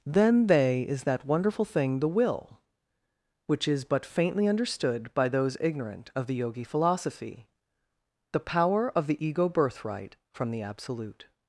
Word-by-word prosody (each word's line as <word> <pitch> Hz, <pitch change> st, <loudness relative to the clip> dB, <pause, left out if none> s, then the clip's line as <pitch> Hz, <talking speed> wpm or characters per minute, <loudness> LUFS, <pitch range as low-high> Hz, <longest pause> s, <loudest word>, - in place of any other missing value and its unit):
Then 220 Hz, +9 st, +5 dB
they 130 Hz, -8 st, +5 dB
is 135 Hz, 0 st, -5 dB
that 135 Hz, 0 st, -1 dB
wonderful 200 Hz, +9 st, +1 dB
thing, 135 Hz, -8 st, 0 dB
the 150 Hz, -, +2 dB
Will, 230 Hz, +10 st, 0 dB, 0.9 s
which 150 Hz, -1 st, 0 dB
is 140 Hz, -3 st, 0 dB
but 140 Hz, -1 st, 0 dB
faintly 180 Hz, +4 st, +1 dB
understood 125 Hz, -, -1 dB
by 130 Hz, -2 st, +2 dB
those 135 Hz, 0 st, 0 dB
ignorant 130 Hz, -9 st, -4 dB
of 130 Hz, -2 st, -3 dB
the 130 Hz, -, -2 dB
Yogi 120 Hz, -1 st, -4 dB
Philosophy 150 Hz, -, -2 dB, 0.8 s
the -, -, +1 dB
Power 190 Hz, +8 st, +2 dB
of 165 Hz, -3 st, +1 dB
the 155 Hz, 0 st, -1 dB
Ego 175 Hz, +4 st, +1 dB
birthright 110 Hz, -, -2 dB, 0.2 s
from 125 Hz, -3 st, -5 dB
the 115 Hz, -1 st, -5 dB
Absolute. 110 Hz, +1 st, -9 dB
140 Hz, 150 wpm, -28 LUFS, 125-175 Hz, 0.9 s, Then